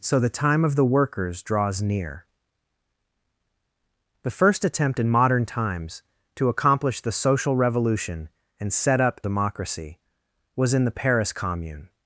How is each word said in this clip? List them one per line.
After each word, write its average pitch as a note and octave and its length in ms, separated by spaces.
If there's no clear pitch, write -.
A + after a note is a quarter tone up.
So C#3 160
the A#2+ 120
time D3+ 340
of D3 100
the C#3 100
workers A#2+ 580
draws G2+ 400
near. F#2+ 420
The B2 80
first G3 340
attempt C#3+ 340
in A2+ 80
modern A#2+ 380
times F#2 560
to B2+ 160
accomplish C#3 520
the A2+ 100
social C3+ 440
revolution A#2 720
and G#2 140
set C3 260
up B2+ 220
democracy G2+ 760
was C3 200
in C3 100
the A#2+ 80
Paris A#2+ 400
Commune. E2+ 600